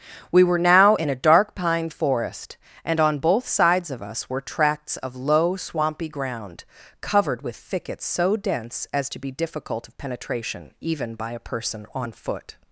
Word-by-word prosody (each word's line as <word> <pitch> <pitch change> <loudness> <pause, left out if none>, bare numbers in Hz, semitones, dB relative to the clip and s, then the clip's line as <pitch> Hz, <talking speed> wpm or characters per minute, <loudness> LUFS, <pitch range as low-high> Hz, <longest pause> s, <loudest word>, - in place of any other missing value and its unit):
We 180 +1 +9
were 175 -1 +3
now 185 +4 +8
in 160 -7 0
a 135 - 0
dark 160 +10 +5
pine 165 -3 0
forest, 140 -6 -3 0.3
and 165 -1 0
on 155 -2 +3
both 180 - +2
sides 175 -1 +3
of 130 -5 -7
us 105 +4 -6
were 130 +1 -3
tracts 150 +1 0
of 130 -1 -8
low, 155 +7 +2
swampy 155 -2 -3
ground, 125 - -7 0.4
covered 205 -1 +1
with - - -7
thickets - - -7
so 185 +4 +1
dense 165 - -4
as 140 -2 -1
to - - -8
be 135 0 -7
difficult 150 -5 -5
of - - -28
penetration 125 -3 -6
even 145 -9 -4
by 115 +1 -6
a 120 - -7
person 110 -2 -5
on 125 -3 -5
foot. - - -8
150 Hz, 175 wpm, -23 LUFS, 125-170 Hz, 0.4 s, We